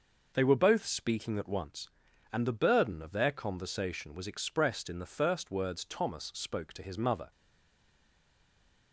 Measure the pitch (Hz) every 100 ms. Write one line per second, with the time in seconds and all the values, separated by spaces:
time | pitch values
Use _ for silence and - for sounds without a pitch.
0 | _ _ _ - 131 135 190 220 - -
1 | - 113 - 104 - 98 73 - - _
2 | _ _ _ 113 120 110 175 240 139 80
3 | 80 101 131 139 107 92 90 - 95 87
4 | 76 78 92 - - - 147 - - 87
5 | 90 - 156 180 - 98 92 85 - -
6 | 175 78 - - - 98 80 - 92 92
7 | 123 98 60 _ _ _ _ _ _ _
8 | _ _ _ _ _ _ _ _ _